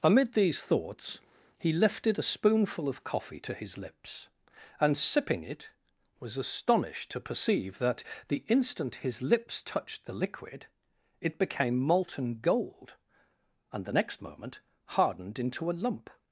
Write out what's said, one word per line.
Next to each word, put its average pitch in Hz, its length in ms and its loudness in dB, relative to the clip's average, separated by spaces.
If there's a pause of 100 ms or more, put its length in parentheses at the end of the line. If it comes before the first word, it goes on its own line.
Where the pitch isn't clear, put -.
Amid 220 300 6
these 190 300 2
thoughts, 98 560 -2 (400)
he 165 120 2
lifted 202 460 2
a - 60 -2
spoonful 214 680 2
of - 140 -6
coffee - 360 -6
to - 140 -8
his - 240 -8
lips, - 520 -14 (500)
and 147 180 4
sipping 143 460 0
it, - 280 -12 (500)
was 117 160 -8
astonished - 760 0
to - 80 -4
perceive 120 600 0
that, 123 260 0 (240)
the - 180 -2
instant 220 560 0
his 127 180 -4
lips - 400 0
touched - 440 -6
the - 80 -10
liquid, - 540 -6 (520)
it 160 200 -4
became 127 380 0
molten 135 600 0
gold, 185 560 0 (760)
and 95 120 -6
the 101 80 -6
next - 300 0
moment, 76 380 -12 (260)
hardened 104 540 0
into 123 280 -2
a 175 100 -2
lump! 170 340 -4 (200)